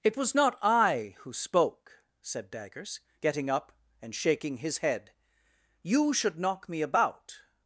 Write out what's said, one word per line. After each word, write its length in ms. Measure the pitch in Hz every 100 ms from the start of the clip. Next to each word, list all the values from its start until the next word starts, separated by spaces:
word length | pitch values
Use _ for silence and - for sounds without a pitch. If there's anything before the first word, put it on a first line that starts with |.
It 140 | 214 240
was 180 | 262
not 240 | 277 277 -
I 540 | 208 233 208 135 104 -
who 140 | 135
spoke," 640 | 113 - 175 143 - - - _ _
said 280 | - 123 101
daggers, 520 | 117 101 - 202 - _ _
getting 280 | 156 147 135
up, 240 | 135 - _ _ _
and 120 | 113
shaking 440 | 107 170 147 151 127
his 200 | 156 135
head." 340 | 160 110 - _ _ _ _ _ _ _
You 300 | 165 269 302
should 260 | 277 214 160
knock 300 | 185 185 -
me 140 | 165
about." 600 | 147 - 196 - - - _ _